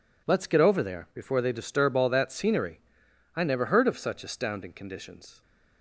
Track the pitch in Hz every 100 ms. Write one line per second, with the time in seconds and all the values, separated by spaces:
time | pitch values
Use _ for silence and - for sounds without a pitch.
0 | _ _ - 180 - 160 175 185 101 90
1 | 82 - - 131 123 113 - 147 143 131
2 | 127 131 131 - 208 196 90 - _ _
3 | _ _ _ - 170 131 113 208 254 -
4 | 120 - 98 - 117 104 90 - 101 92
5 | - 87 - - _ _ _ _